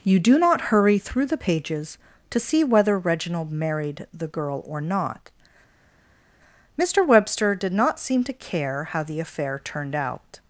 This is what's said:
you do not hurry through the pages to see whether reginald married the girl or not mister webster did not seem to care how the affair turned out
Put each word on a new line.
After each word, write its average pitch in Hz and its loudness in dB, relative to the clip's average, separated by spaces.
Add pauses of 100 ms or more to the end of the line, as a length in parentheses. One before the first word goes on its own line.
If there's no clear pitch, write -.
you 190 4
do 226 6
not 349 2
hurry 208 4
through 254 -2
the 320 -2
pages 156 -4 (320)
to 240 0
see 311 0
whether 214 4
reginald 170 -2
married 151 -4
the 165 -8
girl 143 -4
or 147 -8
not 160 -4 (1500)
mister 349 2
webster 214 2
did 185 -4
not 226 -2
seem 254 -2
to 254 -6
care 143 -6
how 160 -2
the 156 -6
affair 139 -6
turned 143 -6
out 131 -6 (100)